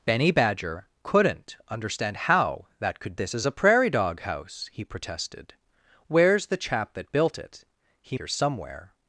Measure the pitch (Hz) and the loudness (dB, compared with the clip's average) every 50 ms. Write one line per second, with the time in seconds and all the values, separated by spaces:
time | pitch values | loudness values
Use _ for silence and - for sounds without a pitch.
0 | _ - 113 117 147 175 170 143 120 107 101 - - 85 80 87 - _ _ _ | _ 2 2 4 2 4 4 4 4 2 0 -2 -6 -8 -8 -10 -12 _ _ _
1 | _ - - 202 208 147 92 - _ - - _ _ _ 110 113 107 104 - - | _ 2 4 4 4 4 0 -4 _ -20 -20 _ _ _ -8 -6 -6 -6 -4 -2
2 | 117 104 101 - - - 170 185 131 80 67 - - _ _ _ 107 95 85 - | -4 -4 -4 -4 2 2 4 4 4 0 -2 -6 -12 _ _ _ -4 -4 -4 -4
3 | - - 87 - 98 90 - 120 110 139 - - - 202 226 247 262 220 - 117 | -10 -10 -6 -6 -6 -4 -4 -2 -2 -2 -2 4 4 6 6 6 4 2 2 2
4 | 98 87 82 - - 98 80 71 - - - - - - _ - 104 _ - 92 | 0 0 -2 -4 -6 -6 -6 -6 -8 -12 -16 -16 -16 -14 _ -12 -12 _ -10 -10
5 | - - 85 87 - - - - - - - _ _ _ _ _ _ _ _ _ | -8 -8 -8 -8 -8 -10 -10 -16 -18 -20 -20 _ _ _ _ _ _ _ _ _
6 | _ _ 156 165 170 185 202 208 - _ 196 180 - - 139 113 107 _ _ 92 | _ _ 4 6 6 6 4 2 0 _ -6 -6 -4 -4 -2 -4 -4 _ _ -14
7 | 87 _ - 143 160 156 - - - - - - _ _ _ _ _ _ _ _ | -12 _ 2 2 2 2 0 -4 -14 -14 -18 -20 _ _ _ _ _ _ _ _
8 | _ - 131 123 - - - - 147 147 139 101 76 69 69 67 90 98 _ _ | _ -8 -8 -8 -6 -8 -2 0 0 0 0 -4 -8 -10 -12 -16 -16 -20 _ _
9 | _ | _